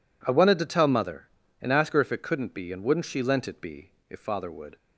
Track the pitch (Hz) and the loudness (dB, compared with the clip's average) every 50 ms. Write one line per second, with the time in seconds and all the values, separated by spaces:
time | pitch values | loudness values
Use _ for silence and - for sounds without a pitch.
0 | _ _ _ _ - - 127 143 185 202 196 160 165 - - 175 160 143 131 117 | _ _ _ _ -4 2 4 6 6 6 4 2 0 -2 2 4 4 4 4 2
1 | 101 90 80 73 - _ _ _ _ _ _ _ - 127 131 147 156 - - 151 | 0 -2 -8 -12 -16 _ _ _ _ _ _ _ -2 0 2 2 2 2 2 2
2 | 127 - 123 - - - 165 139 123 90 _ - 90 87 92 92 98 120 156 170 | 2 2 -2 -6 -2 -4 -4 -4 -4 -8 _ -8 -8 -8 -8 -6 0 0 0 0
3 | 160 - - 139 120 123 135 131 - 101 85 _ - 82 73 71 - _ _ _ | -2 -4 -4 -2 0 2 0 0 -2 -6 -10 _ -12 -12 -12 -12 -18 _ _ _
4 | _ _ - - _ - 104 98 90 87 80 76 76 73 - _ _ _ _ | _ _ -16 -10 _ -4 -4 -4 -4 -8 -10 -12 -14 -14 -16 _ _ _ _